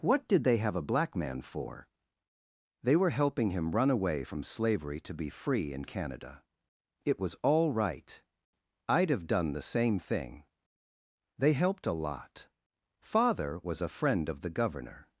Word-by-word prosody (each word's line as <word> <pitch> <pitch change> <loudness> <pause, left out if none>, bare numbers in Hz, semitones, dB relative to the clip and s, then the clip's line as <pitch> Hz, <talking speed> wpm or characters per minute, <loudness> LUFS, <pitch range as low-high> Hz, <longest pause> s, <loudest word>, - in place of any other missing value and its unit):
"What 275 +2 +3
did 190 -6 +5
they 120 -3 +5
have 105 -3 -1
a 90 - 0
black 70 - 0
man 65 -1 -4
for?" - - -9 0.9
"They 130 +5 +5
were 180 +1 +4
helping 140 -9 +1
him 80 -3 -2
run 130 +5 +4
away 90 - +1
from 65 - -7
slavery 95 -10 -1
to - - -10
be 80 -2 -5
free 70 0 -2
in 70 +1 -7
Canada. 65 -3 -8 0.6
It - - +1
was - - -3
all 155 0 +4
right. 100 - -3 0.7
I'd 180 +1 +4
have 105 - 0
done 85 -7 +1
the 70 0 -5
same 115 -4 +1
thing. - - -5 0.9
They 145 +5 +5
helped 185 +7 +1
a - - +1
lot. 75 -4 -6 0.5
Father 225 - +1
was - - -4
a - - -4
friend 80 - +1
of 75 -4 -5
the 90 - -4
Governor. 80 - -4
105 Hz, 165 wpm, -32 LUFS, -, 0.9 s, did